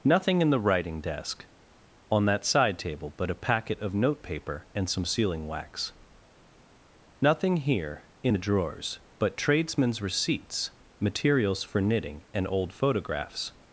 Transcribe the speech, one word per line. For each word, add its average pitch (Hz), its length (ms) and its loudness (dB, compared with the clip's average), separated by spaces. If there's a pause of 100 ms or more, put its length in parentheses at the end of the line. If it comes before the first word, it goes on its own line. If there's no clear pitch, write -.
Nothing 180 380 4
in 156 80 6
the 139 100 4
writing 87 420 2
desk, 73 460 -8 (680)
on 104 140 4
that 101 200 2
side 117 340 2
table, 76 360 -6
but 90 140 -2
a 87 60 -2
packet 113 460 -2
of 98 120 -4
note 127 300 0
paper 76 500 -8
and 95 160 -2
some 92 160 -2
sealing 87 420 -2
wax. - 460 -10 (1300)
Nothing 165 360 4
here, 98 520 -2 (140)
in 120 120 4
the 104 80 4
drawers, 90 600 -2 (180)
but 101 200 0
tradesmen's 143 640 0
receipts, - 680 -4 (280)
materials 101 640 0
for - 160 -2
knitting, 95 440 -2 (100)
and 95 120 0
old 92 280 -2
photographs. 95 800 -4 (180)